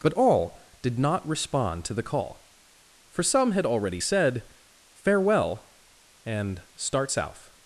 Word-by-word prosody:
But 155 +1 +3
all 235 - +4 0.2
did 125 -1 -2
not 145 +2 +1
respond 130 - -2
to - - -4
the - - -3
call, - - -6 0.5
for 180 - -2
some 255 +6 +5
had 190 -1 +1
already 100 -6 -1
said" 125 - +2 0.5
Farewell" 200 +2 +2 0.6
and 100 -5 -5
start 135 +9 -1
South. 135 - -4
135 Hz, 135 wpm, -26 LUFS, -, 0.6 s, some